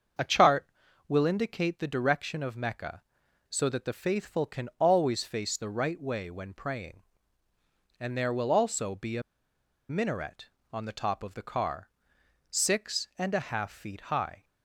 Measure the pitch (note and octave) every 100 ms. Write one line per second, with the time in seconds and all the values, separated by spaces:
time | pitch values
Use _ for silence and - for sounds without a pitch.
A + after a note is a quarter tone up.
0 | _ - C3 - E3+ C#3 _ _ _ _
1 | - C#3+ D3+ G3 A3+ - E3+ E3+ D3+ C#3
2 | B2+ D3 - D#3+ C3+ A#2 A#2 - F#2+ -
3 | _ _ _ _ _ - C#3+ B2 - -
4 | F3+ G3+ - E3+ D3 - A#2+ _ E3 F#3
5 | D3 A2+ - A#2 G#2 - G#2+ G#2+ C#3+ F3
6 | C3+ A2+ F2+ F2+ F#2+ - C#3+ B2+ F2 F#2+
7 | _ _ _ _ _ _ _ _ _ _
8 | B2 B2 B2 B2 A#2+ F3 A3+ - G#2 G2
9 | A2+ A#2 - _ _ _ _ _ - D#3+
10 | A3+ A2 D2+ - - _ _ A2 A2 -
11 | G#2+ G2 G2+ G#2+ - B2+ F#2 D2+ - _
12 | _ _ _ _ _ - - G#3 - -
13 | - - F#3+ F#3+ - A2 G#2 - G#2+ G2+
14 | - C#3+ G2 - _ _